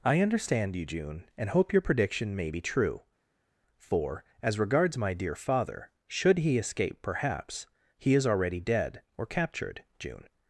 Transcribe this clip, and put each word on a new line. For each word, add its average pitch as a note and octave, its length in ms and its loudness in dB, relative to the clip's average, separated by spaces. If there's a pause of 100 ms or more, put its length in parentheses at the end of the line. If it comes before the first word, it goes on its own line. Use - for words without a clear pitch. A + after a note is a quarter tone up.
"I C#3+ 160 4
understand C#3+ 560 2
you, F2 100 -2
June, D#2 520 -6
and G2+ 140 -4
hope F#3 220 4
your G3 80 6
prediction A2 540 2
may E2+ 180 -2
be E2 120 -4
true; F2+ 400 0 (760)
for, D#2 460 -2 (180)
as G#2+ 200 -2
regards C#3+ 360 2
my G2+ 160 -2
dear F2 220 -4
father, - 560 -4 (160)
should F#3 300 2
he D3+ 200 2
escape - 460 -2
perhaps - 640 -6 (320)
he C3+ 160 2
is C3+ 140 4
already F2+ 320 2
dead G2+ 420 0 (160)
or G2 80 -4
captured, - 580 -6 (140)
June?" G1+ 300 -12 (220)